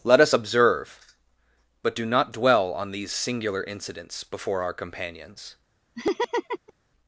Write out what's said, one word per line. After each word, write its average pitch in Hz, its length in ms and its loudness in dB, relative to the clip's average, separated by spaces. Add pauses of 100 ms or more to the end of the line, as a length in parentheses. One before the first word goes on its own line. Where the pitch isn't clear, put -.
Let 123 160 8
us 151 140 6
observe, 110 800 0 (680)
but 113 120 -2
do 117 120 -6
not 123 260 0
dwell 113 420 4
on 98 180 -6
these 101 200 -8
singular 107 520 -4
incidents 87 600 -12
before 98 380 -6
our 90 100 -4
companions. 87 840 -12 (1500)